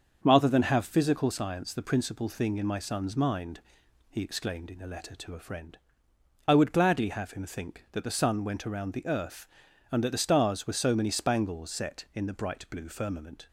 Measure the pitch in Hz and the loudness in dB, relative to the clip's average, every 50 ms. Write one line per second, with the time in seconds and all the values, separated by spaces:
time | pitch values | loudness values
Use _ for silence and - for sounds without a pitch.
0 | _ _ _ _ _ 135 131 139 139 131 123 131 117 - 139 120 - - - 165 | _ _ _ _ _ 8 8 8 8 6 4 4 4 4 2 2 0 2 0 2
1 | 143 151 147 - 139 123 - - 110 95 92 90 - - - 127 - - 147 127 | 4 4 2 2 0 -2 -2 -2 -6 -6 -6 -8 -8 -8 -8 -8 -2 0 0 0
2 | 120 - 110 - 117 107 - - 123 110 104 104 101 104 101 98 - - 110 98 | 2 0 -4 -4 -6 -6 -2 -2 0 0 0 0 0 -2 -2 -2 -4 -4 -4 -4
3 | 95 95 104 135 143 139 107 90 87 85 85 - _ _ _ _ _ _ _ _ | -4 -2 0 0 0 0 0 -2 -4 -8 -10 -14 _ _ _ _ _ _ _ _
4 | _ _ - 113 95 - - - - 107 90 85 85 87 92 90 92 92 87 - | _ _ -6 -6 -6 -4 -6 -6 -4 -4 -6 -6 -10 -12 -12 -12 -10 -8 -8 -10
5 | - - 95 - - - 87 82 - - 98 85 80 82 - - _ _ _ _ | -10 -12 -14 -14 -12 -12 -12 -12 -10 -10 -10 -10 -10 -14 -18 -20 _ _ _ _
6 | _ _ _ _ _ _ _ _ _ - 147 147 156 143 - 170 175 185 170 131 | _ _ _ _ _ _ _ _ _ 6 8 8 6 6 6 4 4 4 4 2
7 | 113 101 - 110 98 - - 101 95 - - - 87 85 - - - _ - 107 | 0 -2 -2 -6 -8 -8 -8 -10 -8 -8 -8 -8 -8 -8 -12 -16 -20 _ -8 -6
8 | - 117 - - - 123 107 104 101 104 101 98 - 113 104 101 98 95 92 - | -4 -4 0 2 2 2 2 0 -2 -4 -4 -4 -4 -4 -4 -4 -4 -4 -6 -6
9 | - 165 156 110 87 80 - - - _ _ - - _ _ _ _ _ - 120 | -4 -2 -2 -2 -2 -6 -10 -16 -20 _ _ -20 -20 _ _ _ _ _ 0 0
10 | 113 127 123 - - - 170 151 120 104 98 - - - 104 - - 131 120 110 | 0 2 0 -2 2 4 6 6 6 4 2 -2 -4 -6 -4 0 2 2 2 2
11 | 107 104 - - - 120 120 113 107 95 87 80 80 - - - 104 73 - - | 2 0 -2 0 0 2 2 2 2 0 -2 -8 -10 -10 -8 -6 -6 -6 -8 -12
12 | - _ _ 110 101 101 98 - 107 90 90 - - _ - 85 82 82 - - | -20 _ _ -6 -4 -4 -4 -4 -4 -4 -4 -6 -10 _ -10 -10 -10 -10 -8 -6
13 | 110 104 92 80 78 80 - - - _ | -6 -4 -4 -6 -8 -14 -16 -18 -20 _